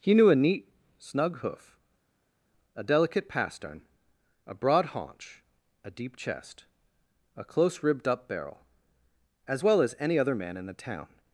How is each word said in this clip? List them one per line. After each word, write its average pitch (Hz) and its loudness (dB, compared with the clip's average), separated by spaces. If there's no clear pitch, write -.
He 202 4
knew 220 8
a 151 8
neat, 147 2
snug 151 -6
hoof, - -10
a 117 -12
delicate 165 0
pastern, 82 -8
a 98 -12
broad 151 2
haunch, - -14
a 101 -14
deep 120 -12
chest, - -12
a 110 -14
close 170 -2
ribbed 147 0
up - -4
barrel, 76 -10
as 135 -6
well 202 4
as 123 0
any 156 0
other 135 0
man 90 -6
in 92 -10
the 95 -10
town. 90 -10